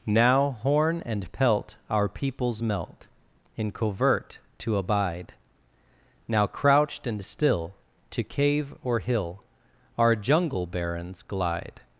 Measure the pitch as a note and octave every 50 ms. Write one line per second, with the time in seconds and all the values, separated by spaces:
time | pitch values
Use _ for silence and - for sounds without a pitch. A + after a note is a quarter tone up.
0 | _ A2 G#2 A2+ A#2 B2 C3 C3+ C#3+ C#3+ B2+ A2 G#2+ C#3 C#3+ D3+ D3+ D#3+ E3+ E3+
1 | - - A2 G#2 F2+ - - - C3+ B2 G#2+ - - - - _ _ _ A2 G#2+
2 | G#2 G2 - - C#3+ C3+ - - B2+ B2 A2+ G#2+ A#2 A2 G#2 F2+ E2 - - _
3 | - _ _ _ _ _ _ _ _ _ _ - A2 G#2+ - - A#2 G#2+ G2 G2
4 | B2+ C#3 A#2 - - _ - - _ _ _ _ - A#2 G#2+ G2 F#2 F#2+ G#2 G2+
5 | G2+ F2+ E2 F2 F2+ - - _ _ _ _ _ _ _ _ _ _ _ _ _
6 | _ _ _ _ _ - A2+ G#2+ G#2 G2 - - - C#3+ C#3 D3 D3+ D3 - -
7 | - B2+ A2 G#2 G2+ - - - D3+ C#3+ A2 E2+ E2 F2 - _ _ _ _ _
8 | _ _ - - A2 _ - C#3+ C#3+ C#3+ D3 D3 D3 C#3 C#3 - - B2+ A#2+ A2+
9 | - B2 B2 A2 F2+ E2+ F2+ G2 _ _ _ _ _ _ _ _ _ _ _ -
10 | A#2 A#2 A#2 G#2+ G2 A#2+ C#3+ F3 F#3 D3+ B2+ F#2+ F2+ F2 F2+ F2+ E2+ E2+ E2+ E2+
11 | F2 F2+ F#2+ - - - G2+ F#2+ F#2 F2 E2+ E2+ - - - - - _ _